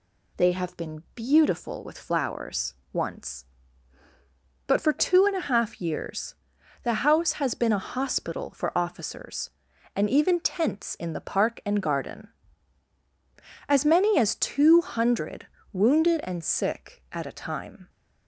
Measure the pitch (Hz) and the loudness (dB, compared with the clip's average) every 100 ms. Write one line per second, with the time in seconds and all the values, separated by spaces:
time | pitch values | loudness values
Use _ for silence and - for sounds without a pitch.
0 | _ _ _ - 180 180 180 - 160 156 | _ _ _ 0 0 0 -6 -6 -10 -10
1 | - - 233 302 285 170 - 80 - - | -14 -12 2 4 4 0 -6 -8 -8 -14
2 | - 170 131 - 58 - - - _ 175 | -2 -2 -2 -6 -8 -6 -8 -10 _ -4
3 | 127 87 - - - _ _ _ _ _ | -4 -6 -10 -10 -12 _ _ _ _ _
4 | _ _ _ _ _ _ - 277 311 - | _ _ _ _ _ _ 0 2 2 0
5 | - 359 403 392 - 247 226 - 170 156 | 2 4 4 0 0 0 -2 -4 -4 -4
6 | - - - _ _ _ _ _ 240 208 | -6 -8 -10 _ _ _ _ _ -4 0
7 | 262 311 339 - 269 - 233 202 - 254 | 2 2 2 -2 -2 0 0 0 -2 -6
8 | 269 - - - - - 175 175 175 - | -2 -4 -4 -6 -8 -4 -2 -2 -4 -6
9 | - - - - - _ _ _ _ - | -8 -8 -10 -10 -10 _ _ _ _ -2
10 | 208 277 311 349 - - 302 196 - - | 2 2 2 0 -2 -2 -2 -2 -6 -4
11 | 170 156 - 196 226 - - 208 180 139 | -4 -6 -2 0 0 0 -2 0 0 -2
12 | - - - _ _ _ _ _ _ _ | -2 -10 -16 _ _ _ _ _ _ _
13 | _ _ _ _ - - - 277 294 339 | _ _ _ _ -20 -20 0 2 4 4
14 | 415 392 214 - - - 302 339 - - | 4 4 2 0 -4 4 8 6 4 0
15 | 233 240 156 - - _ _ 185 220 302 | 0 0 -2 -8 -16 _ _ 2 4 4
16 | 330 330 - 180 - - 180 - - - | 4 0 -2 -4 -2 0 0 -4 -12 -20
17 | _ 170 147 - - 156 90 - 180 _ | _ -8 -8 -10 -8 -8 -8 -16 -20 _
18 | _ _ | _ _